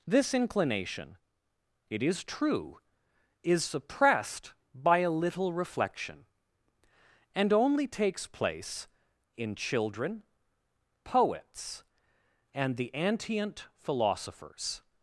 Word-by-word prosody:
This 275 +2 +5
inclination, 190 - 0 0.7
it 110 0 -4
is 175 -1 +1
true, 300 0 -2 0.6
is 175 -2 +4
suppressed 165 - +2 0.2
by 170 +6 +6
a 175 -1 +2
little 175 +3 0
reflection, 180 0 -3 1.1
and 205 +1 +4
only 280 +7 +5
takes 210 -6 -1
place - - -4 0.5
in 115 -3 -4
children, 110 - -2 0.8
poets, - - 0 0.7
and 135 -3 -1
the 125 0 -4
antient 210 +5 -1
philosophers. - - -2
180 Hz, 90 wpm, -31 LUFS, 140-215 Hz, 1.1 s, by